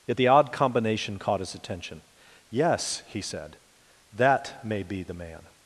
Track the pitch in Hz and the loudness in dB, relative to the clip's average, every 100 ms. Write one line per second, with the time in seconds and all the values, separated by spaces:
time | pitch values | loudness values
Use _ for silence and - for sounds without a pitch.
0 | - 123 123 139 135 - 135 120 110 107 | -4 2 8 8 6 2 2 2 2 0
1 | - 98 - 101 92 90 - 92 - 80 | -4 -4 -2 -2 -4 -10 -10 -10 -10 -16
2 | _ _ - - _ 113 165 120 - - | _ _ -20 -20 _ 0 2 2 -2 -8
3 | - 107 - 90 76 - _ _ _ _ | -8 -8 -8 -10 -12 -18 _ _ _ _
4 | _ 104 131 135 - - 110 107 92 98 | _ 2 4 4 0 -12 -6 -4 -4 -8
5 | 90 87 85 82 - _ | -8 -10 -12 -16 -20 _